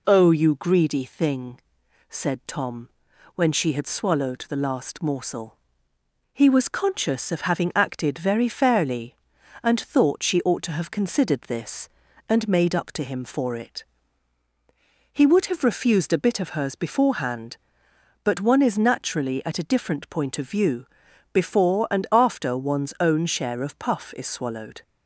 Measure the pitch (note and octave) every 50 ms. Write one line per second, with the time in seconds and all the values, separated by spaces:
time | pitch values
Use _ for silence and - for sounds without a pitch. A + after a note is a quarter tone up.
0 | _ G#3+ G3+ F#3+ F3+ E3+ E3 D3+ D#3+ D#3+ D3 - - E3+ F#3 F3+ D#3+ D3 - C#3
1 | B2+ - _ - E3+ D3+ C#3 C3 B2 B2 A#2+ _ _ _ _ _ _ _ _ _
2 | _ _ - - - D3+ C3 B2 _ - - D#3 C3+ B2 A#2+ A#2 A#2 _ _ _
3 | _ _ _ _ - - _ - F3 D#3 D3+ - - E3 D#3+ C#3+ D3 - - -
4 | - G3 E3 C#3+ C3+ C3 B2+ - - _ D3 C#3 C#3+ C#3 C3 B2 - - - -
5 | E3+ D3+ C#3 B2+ - - - A#2+ A2+ A2 _ _ _ _ _ _ _ _ _ _
6 | _ _ _ _ _ _ _ - C#4+ C#4 C4 C4 B3+ - - - G4 G4 F#4+ -
7 | - - C3+ B2+ - - E3+ - - F3 F3 - - F3 - G3+ G3+ - - -
8 | - D3 C#3 - E3 F#3+ G3+ A3 A#3+ A#3 - - C4+ B3+ A#3+ G#3 D#3+ C3 B2 A#2+
9 | A#2 A#2+ _ _ _ _ _ _ _ - - - - - A#2+ A#2 - _ - -
10 | E3 C#3+ - - - - - F3 - F3+ F3 D#3 - - D3+ D#3 E3 - - G#3
11 | G3+ F3+ - - C4 F3 D3 B2 - - A#2+ A#2 A2 - - - - _ _ _
12 | _ _ _ - _ - A3 A3+ G#3+ G#3+ F#3 F3 F3 F3 F3+ F3+ - - _ -
13 | C#3 B2 C#3 B2+ B2+ - - D3+ C3 B2 A#2+ A#2 A#2 - _ - - _ _ _
14 | _ _ _ _ _ _ _ _ _ _ _ _ _ _ _ _ _ _ _ _
15 | _ _ _ - C#4+ C#4+ E4 F#4 - - F#4 - - A#3+ F#3 - - A#3+ A3 G3
16 | E3 - F3 D3+ - A#3+ A#3+ - F#3 - - D#3 C#3 C3+ - _ - - - -
17 | C#4 C#4 A3+ - C#3+ B2 A#2+ A#2 A2+ A#2 - _ _ _ _ _ _ _ _ _
18 | _ _ _ _ _ G#3 G3 - G3 A3+ B3+ C#4 C#4+ A#3+ F#3+ G#3+ G#3+ A#3+ B3 -
19 | - - - E3 C#3 C3 C3 C3+ - D#3+ - - D#3+ _ C4 B3 - - D#3+ C#3+
20 | - _ - E3+ D3 C3 - - C3+ - - G#3 G#3 E3 B2+ A#2+ B2 _ _ _
21 | _ _ _ _ _ _ _ F#3+ F3 - - G#3+ F#3 F3 F#3 G#3 A3 - - F#3+
22 | F#3+ - - A#3 B3+ A3+ - - - C3 B2 C3 C3+ C#3 C#3+ C#3+ C#3+ C#3 - -
23 | F3 E3 D#3 D#3 E3+ E3 - - D3 A#2+ A#2+ B2 C3 C#3+ - _ - B3 G3 -
24 | - - - - B2+ - - - C3 A#2+ A2+ A2 A2 A2+ - - _ _ _ _
25 | _